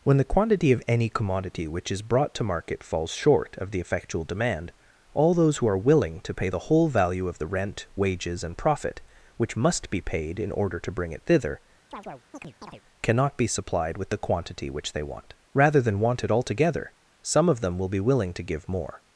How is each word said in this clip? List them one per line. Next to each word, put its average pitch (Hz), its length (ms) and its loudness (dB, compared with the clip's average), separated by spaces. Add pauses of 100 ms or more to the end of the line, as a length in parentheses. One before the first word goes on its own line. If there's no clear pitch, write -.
When 139 140 4
the 131 140 0
quantity 196 400 4
of 117 160 4
any 117 220 2
commodity 95 580 -4
which 82 240 -6
is 98 100 -4
brought 117 320 2
to - 100 -4
market 90 380 -4
falls 80 300 -4
short - 480 2
of 95 100 -6
the 95 100 -4
effectual 87 440 -4
demand, 90 480 -4 (420)
all 165 220 4
those 156 220 4
who 120 100 0
are 98 100 4
willing 98 440 2
to - 120 -8
pay - 160 -2
the 90 220 -4
whole 160 200 4
value 92 400 2
of 85 100 -8
the 78 80 -4
rent, 95 400 -6 (100)
wages, 92 480 -2
and 85 140 -8
profit, - 420 -2 (380)
which - 180 0
must 147 320 0
be 92 140 -2
paid 80 360 -4
in 95 140 -4
order 90 280 -2
to - 120 -8
bring 87 200 -6
it - 120 -12
thither, 123 360 2 (1400)
cannot 127 340 2
be 117 120 0
supplied 82 500 -2
with 95 120 -8
the 104 80 0
quantity 85 520 -4
which 71 220 -8
they 78 100 -4
want. - 320 -12 (200)
Rather 147 260 6
than 113 180 0
want 117 240 0
it 104 80 -2
altogether, 117 640 0 (280)
some 165 280 4
of 120 140 2
them 90 160 -2
will 95 100 -2
be 98 120 -2
willing 107 340 2
to 90 100 -8
give 82 240 -6
more. 90 340 -6 (140)